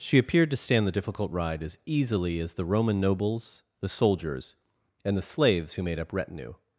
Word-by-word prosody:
She 140 - +5
appeared 165 +6 +5
to 135 - -1
stand 115 -3 +3
the - - +1
difficult 100 -1 -3
ride 80 -2 -3
as 80 - -9
easily 105 - 0
as 85 +1 -6
the 95 - -3
Roman 105 +2 +2
nobles, 105 +4 -1 0.2
the 95 - -3
soldiers, 85 - 0 0.5
and 100 0 +1
the 95 - 0
slaves 85 -3 +2
who 95 - -5
made 85 -2 -3
up 80 -1 -7
retinue. - - -6
95 Hz, 195 wpm, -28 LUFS, 85-110 Hz, 0.5 s, She